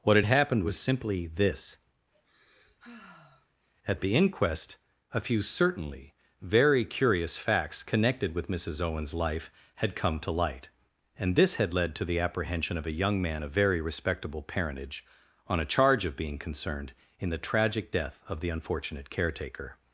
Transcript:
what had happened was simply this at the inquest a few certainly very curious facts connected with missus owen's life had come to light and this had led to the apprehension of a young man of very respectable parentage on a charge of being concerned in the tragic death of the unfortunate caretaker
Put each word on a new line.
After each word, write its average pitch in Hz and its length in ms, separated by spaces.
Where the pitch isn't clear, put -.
what 107 120
had 104 100
happened 127 400
was 101 160
simply 107 480
this 82 500
at 101 140
the 98 160
inquest 131 640
a 120 80
few 107 240
certainly 80 720
very 120 440
curious 92 520
facts 87 460
connected 110 540
with 85 160
missus 85 280
owen's 80 360
life 82 360
had 101 180
come 80 240
to 85 120
light 80 380
and 92 160
this 175 200
had 90 180
led 87 220
to 95 100
the 85 140
apprehension 85 580
of 78 80
a 80 120
young 98 260
man 78 200
of 71 100
very 95 280
respectable 80 640
parentage 69 640
on 85 140
a 76 100
charge 131 320
of 78 140
being 73 220
concerned 73 520
in 92 100
the 82 80
tragic 110 520
death 76 380
of 82 140
the 87 80
unfortunate 80 600
caretaker 76 680